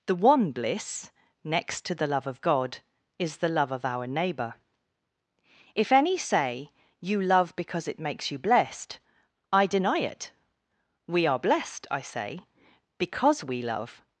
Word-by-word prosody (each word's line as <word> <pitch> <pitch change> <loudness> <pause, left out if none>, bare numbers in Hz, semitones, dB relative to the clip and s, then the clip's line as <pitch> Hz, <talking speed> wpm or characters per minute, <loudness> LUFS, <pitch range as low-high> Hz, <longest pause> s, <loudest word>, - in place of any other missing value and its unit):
The 190 - +2
one 230 - +6
bliss, 120 -3 -5 0.3
next 160 +2 -2
to 180 - -3
the 155 -2 -1
love 140 -1 -1
of 135 -1 -8
God, 130 -6 +1 0.4
is 165 -4 -3
the 170 - 0
love 145 -5 +1
of 130 0 -5
our 125 -1 -3
neighbour. 135 -4 -3 1.2
If 220 +4 +1
any 300 +8 +6
say, 135 - -1 0.3
'You 200 +3 -1
love 185 -2 +4
because 170 -2 -5
it - - -6
makes 150 -1 -4
you 140 - -7
blessed,' 245 - +2 0.5
I 195 0 +7
deny 195 +1 +2
it: - - -5 0.8
'We 170 -1 +3
are 130 -2 +2
blessed, 320 - 0
I - - -1
say, - - -8 0.6
because 295 +1 +2
we 125 -2 -4
love.' 115 -1 -6
165 Hz, 150 wpm, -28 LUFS, 130-190 Hz, 1.2 s, I